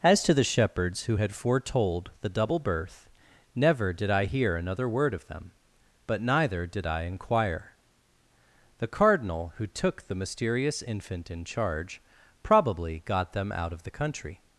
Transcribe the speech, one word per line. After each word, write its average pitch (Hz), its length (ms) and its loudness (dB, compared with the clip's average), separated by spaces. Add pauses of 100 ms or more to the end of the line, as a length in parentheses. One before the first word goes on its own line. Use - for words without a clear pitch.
As 190 200 8
to 170 100 6
the 135 100 6
shepherds 92 600 2
who 113 140 0
had 101 200 0
foretold 117 760 0 (100)
the 107 80 -2
double 110 300 0
birth, 87 500 -4 (440)
never 123 380 2
did 98 180 -2
I 101 160 4
hear 107 320 2
another 92 320 -2
word 123 280 0
of 92 160 -8
them, 82 240 -14 (520)
but 107 160 -2
neither 120 460 0
did 87 180 -6
I 82 180 -2
inquire. 92 760 -2 (1000)
The 113 100 -4
cardinal 101 680 2
who 107 100 -4
took - 420 -4
the 92 80 -4
mysterious 117 680 -2
infant 98 480 -8
in 85 140 -8
charge 90 580 -4 (400)
probably 82 640 2
got 92 280 0
them 98 200 -4
out 85 200 -4
of 85 120 -12
the - 60 -10
country. - 500 -8 (180)